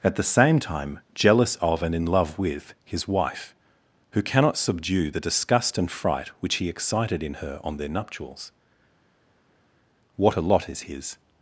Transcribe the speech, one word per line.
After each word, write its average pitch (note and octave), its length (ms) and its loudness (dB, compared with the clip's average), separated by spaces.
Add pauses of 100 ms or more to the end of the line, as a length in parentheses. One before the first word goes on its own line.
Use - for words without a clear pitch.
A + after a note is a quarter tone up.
At F#2 120 4
the G2+ 80 0
same C#3+ 360 6
time D2 400 -6 (140)
jealous A2+ 440 4
of E2 260 0
and E2 100 0
in E2 120 0
love E2+ 340 2
with D2+ 340 -4 (100)
his - 240 -6
wife, F#2+ 460 -4 (580)
who G#2 120 0
cannot C#3 340 2
subdue F2 540 0
the D2 100 -4
disgust - 580 0
and F2 140 0
fright C#2 380 -2 (100)
which F#2 160 -4
he F2+ 140 -4
excited G#2+ 520 -2
in D2 140 -6
her C#2+ 280 -8
on D2+ 140 -6
their D2 120 -6
nuptials, D2+ 600 -8 (1700)
what G2+ 200 4
a - 40 0
lot E2+ 280 2
is C#2 140 -10
his!" - 360 -12 (240)